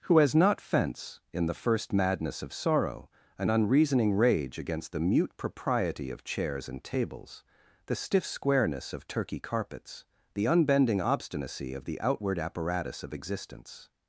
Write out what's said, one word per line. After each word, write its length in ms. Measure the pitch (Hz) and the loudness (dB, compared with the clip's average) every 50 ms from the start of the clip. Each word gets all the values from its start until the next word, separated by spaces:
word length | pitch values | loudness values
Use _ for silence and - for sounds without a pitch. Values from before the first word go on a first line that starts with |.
| - | 4
Who 120 | - 175 | 6 6
has 160 | 156 151 135 127 | 6 6 8 6
not 260 | 156 175 202 208 - | 6 6 6 4 0
fence, 600 | - - - 139 90 69 64 - - - - - _ _ | -4 0 2 2 2 2 -2 -6 -12 -14 -16 -18 _ _
in 140 | - 85 85 | -2 0 0
the 80 | 82 85 | 0 0
first 400 | - - 120 113 104 - - - | -2 0 0 0 0 0 0 0
madness 480 | 101 95 92 95 80 80 73 - - | 2 2 2 0 0 -2 -6 -6 -6
of 120 | 80 69 - | -10 -10 -10
sorrow, 580 | - - 165 156 147 107 71 58 58 65 - _ _ _ _ _ | -4 -2 0 2 2 0 0 -4 -8 -14 -18 _ _ _ _ _
an 140 | - 98 107 | -2 0 2
unreasoning 640 | 110 113 107 101 123 147 160 143 139 123 110 104 98 | 2 2 4 4 4 4 4 4 4 2 2 2 4
rage 440 | 98 113 123 107 82 69 65 - | 4 4 4 4 2 -2 -4 -6
against 360 | - 76 - 82 80 - - - | -8 -6 -4 -4 -6 -6 -6 -2
the 60 | 78 | 0
mute 320 | 80 90 107 147 180 - _ | 2 4 4 2 2 0 _
propriety 720 | - - 98 - - - 143 127 117 98 85 76 - 69 65 | -8 -8 -8 -8 -6 -4 -2 0 0 0 -2 -2 -4 -6 -8
of 140 | 60 - _ | -8 -10 _
chairs 440 | - - 110 90 76 69 67 - | -8 -4 -4 -4 -2 -4 -6 -6
and 160 | - 64 67 - | -8 -10 -10 -8
tables, 600 | - - 135 120 80 - 58 50 - - - _ _ _ _ _ _ _ _ _ | -4 -2 -2 -2 -2 -6 -12 -12 -16 -20 -20 _ _ _ _ _ _ _ _ _
the 100 | - - | -6 -4
stiff 300 | - - - - 190 - | -4 -2 0 0 0 0
squareness 680 | - - - - 139 139 135 113 87 71 67 - - - | -2 -12 -4 0 2 2 4 2 2 0 -4 -6 -8 -10
of 140 | 73 - | -10 -10
Turkey 320 | - - 113 101 - 82 73 | -6 -4 -4 -4 -4 -6 -8
carpets, 680 | - - 113 113 104 _ 73 - _ - - - - _ _ _ _ _ _ | -6 -4 -4 -4 -4 _ -10 -14 _ -16 -20 -20 -20 _ _ _ _ _ _
the 140 | 101 101 | -2 0
unbending 540 | 120 160 175 156 131 139 139 135 117 107 95 | 4 4 4 4 4 4 4 4 4 2 0
obstinacy 760 | 87 113 139 135 - - - 76 69 65 - - 69 65 65 | 2 0 -2 -2 -4 -6 -6 -6 -6 -6 -8 -8 -8 -6 -8
of 100 | 67 65 | -8 -6
the 160 | 80 78 - | -6 -6 -2
outward 400 | - 120 139 - 101 98 95 87 | -2 -2 -2 0 0 -2 0 0
apparatus 640 | 80 82 _ 87 80 85 90 90 85 - - - - | -2 -4 _ -4 -4 -2 -2 -2 -4 -6 -8 -8 -10
of 80 | 69 | -8
existence? 800 | - 71 73 90 101 95 - - - 57 57 - - - - _ _ _ _ | -8 -10 -6 -6 -6 -6 -6 -12 -14 -16 -16 -18 -18 -20 -20 _ _ _ _